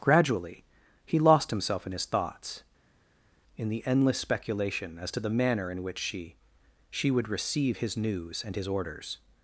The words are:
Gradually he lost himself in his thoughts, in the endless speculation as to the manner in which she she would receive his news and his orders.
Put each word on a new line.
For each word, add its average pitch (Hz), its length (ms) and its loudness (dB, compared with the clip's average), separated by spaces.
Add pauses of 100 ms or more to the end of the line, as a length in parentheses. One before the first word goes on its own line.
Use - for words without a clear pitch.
Gradually 135 640 4 (400)
he 165 140 0
lost 156 320 6
himself 98 340 -2
in - 60 -6
his 90 140 -6
thoughts, - 580 -4 (920)
in 117 100 -4
the 110 180 -2
endless 135 320 4
speculation 101 840 -2
as 90 120 -6
to - 120 -4
the 107 100 -2
manner 113 400 0
in 92 120 -6
which 92 160 -6
she 85 380 -8 (540)
she - 200 0
would 120 180 2
receive 131 500 -2
his 113 180 -4
news 95 480 -4
and 98 120 -6
his 95 120 -4
orders. 82 520 -6 (240)